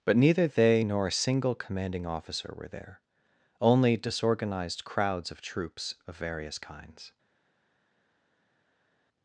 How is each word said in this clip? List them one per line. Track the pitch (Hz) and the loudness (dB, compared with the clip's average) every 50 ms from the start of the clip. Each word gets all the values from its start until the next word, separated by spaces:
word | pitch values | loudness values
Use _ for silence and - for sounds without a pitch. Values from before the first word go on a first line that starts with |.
| _ | _
But | - 104 | 4 4
neither | 117 131 156 170 185 175 | 6 6 6 6 4 0
they | 147 - - 113 113 113 113 | 2 4 6 6 6 6 6
nor | 113 104 101 101 98 | 4 2 0 0 0
a | 90 | 0
single | - - - 131 131 135 127 127 117 | -2 -2 -2 0 0 0 0 -2 -2
commanding | - - - 95 95 95 95 90 90 87 | -4 -8 -8 -6 -4 -4 -4 -4 -6 -6
officer | 85 82 80 - - - - - - - | -4 -6 -6 -8 -8 -12 -10 -10 -12 -14
were | 73 73 - | -12 -14 -12
there, | - - - - 95 _ _ _ _ _ _ _ _ _ _ _ _ _ | -12 -14 -14 -16 -20 _ _ _ _ _ _ _ _ _ _ _ _ _
only | 113 113 123 131 127 120 117 | 4 6 6 6 6 4 4
disorganized | 104 - 120 - - - 113 113 113 110 104 98 92 87 85 - - - | 2 -2 -6 -4 0 2 0 2 0 -2 -4 -4 -4 -4 -6 -8 -10 -12
crowds | - - - 101 98 95 87 85 - | -6 -2 0 0 0 0 -4 -6 -10
of | 80 - | -14 -14
troops | - - - 101 87 80 _ - - - - _ _ | -16 -10 -6 -6 -6 -6 _ -12 -12 -12 -12 _ _
of | - 85 | -18 -10
various | - 85 85 82 78 78 76 - - | -8 -8 -6 -6 -6 -8 -10 -10 -12
kinds. | - - 78 76 76 78 78 - - - _ _ _ _ _ _ _ _ _ _ _ _ _ _ _ _ _ _ _ _ _ _ _ _ _ _ _ _ _ _ _ _ _ _ _ _ _ _ _ _ _ _ | -14 -14 -16 -18 -18 -20 -20 -20 -20 -20 _ _ _ _ _ _ _ _ _ _ _ _ _ _ _ _ _ _ _ _ _ _ _ _ _ _ _ _ _ _ _ _ _ _ _ _ _ _ _ _ _ _